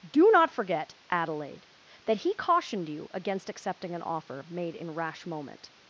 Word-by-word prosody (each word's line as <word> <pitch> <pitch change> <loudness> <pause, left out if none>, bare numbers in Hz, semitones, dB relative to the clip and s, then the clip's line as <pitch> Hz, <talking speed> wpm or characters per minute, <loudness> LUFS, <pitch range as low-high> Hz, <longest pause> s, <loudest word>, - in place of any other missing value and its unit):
Do 330 +9 +9
not 330 -5 +9
forget, 190 - -3
Adelaide, 160 -5 -2 0.4
that 220 0 +3
he 360 - 0
cautioned 335 - +1
you 150 +1 -9
against 195 +2 -4
accepting 190 -3 -6
an 170 - -7
offer 160 -4 -6
made 170 -1 -6
in 165 0 -9
rash 160 0 -5
moment." 155 -5 -10
175 Hz, 165 wpm, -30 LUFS, 160-220 Hz, 0.4 s, Do